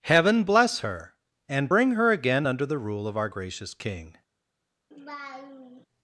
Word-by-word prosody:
Heaven 200 Hz, +8 st, +5 dB
bless 235 Hz, +4 st, +4 dB
her, 90 Hz, -6 st, -9 dB, 0.3 s
and 140 Hz, 0 st, -2 dB
bring 240 Hz, -, +3 dB
her 230 Hz, 0 st, +3 dB
again 135 Hz, -8 st, +1 dB
under 135 Hz, +2 st, -2 dB
the 155 Hz, -1 st, -3 dB
rule 105 Hz, -2 st, -7 dB
of 105 Hz, 0 st, -7 dB
our 110 Hz, -1 st, -2 dB
gracious 95 Hz, -1 st, -10 dB
king! 80 Hz, -7 st, -11 dB
135 Hz, 140 wpm, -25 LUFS, -, 0.3 s, Heaven